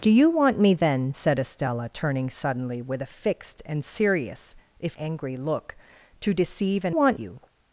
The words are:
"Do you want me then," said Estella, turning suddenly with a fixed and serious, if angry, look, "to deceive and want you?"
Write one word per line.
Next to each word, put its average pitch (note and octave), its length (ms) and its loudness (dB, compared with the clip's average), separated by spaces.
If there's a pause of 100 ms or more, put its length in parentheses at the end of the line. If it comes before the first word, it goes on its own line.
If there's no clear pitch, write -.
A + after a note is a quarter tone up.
"Do A3 80 4
you C4+ 220 8
want C#4+ 280 2
me G3 140 6
then," C3+ 400 2
said C3+ 300 0
Estella, A#2+ 480 -4
turning C3+ 400 -4
suddenly B2 520 -4
with C3 220 -6
a - 40 -8
fixed - 580 -6
and D3+ 200 -4
serious, F3+ 680 -2 (240)
if - 200 -6
angry, D3+ 400 -6
look, C#3 360 -4 (460)
"to G3+ 140 0
deceive F#3+ 500 0
and F3 100 -2
want C#4 280 2
you?" G#2 240 -12 (300)